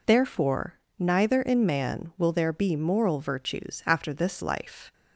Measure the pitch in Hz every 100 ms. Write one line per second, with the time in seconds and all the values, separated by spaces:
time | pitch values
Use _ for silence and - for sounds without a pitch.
0 | - 233 262 - 139 135 - _ _ -
1 | 180 180 214 262 - 247 202 139 127 131
2 | 165 - 170 165 160 160 196 147 160 202
3 | 220 147 151 131 - - - - - 165
4 | - 139 180 - - 71 - - - _
5 | _